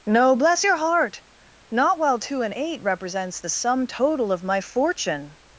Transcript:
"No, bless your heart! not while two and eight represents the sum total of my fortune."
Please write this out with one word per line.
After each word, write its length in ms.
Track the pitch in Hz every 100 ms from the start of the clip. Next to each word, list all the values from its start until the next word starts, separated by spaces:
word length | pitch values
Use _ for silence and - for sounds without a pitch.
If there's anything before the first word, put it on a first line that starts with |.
"No, 320 | - 220 262
bless 300 | 254 311 349
your 140 | 403 330
heart! 440 | 320 339 240 - - _ - - -
not 300 | 226 302 349
while 200 | 302 247
two 220 | - 277
and 120 | 220
eight 280 | 202 311 277
represents 580 | 196 185 185 190 185 -
the 100 | 170
sum 380 | - 240 254 254
total 460 | - 277 311 208
of 100 | 185
my 180 | 185 196
fortune." 760 | 185 240 311 359 185 147 147 - -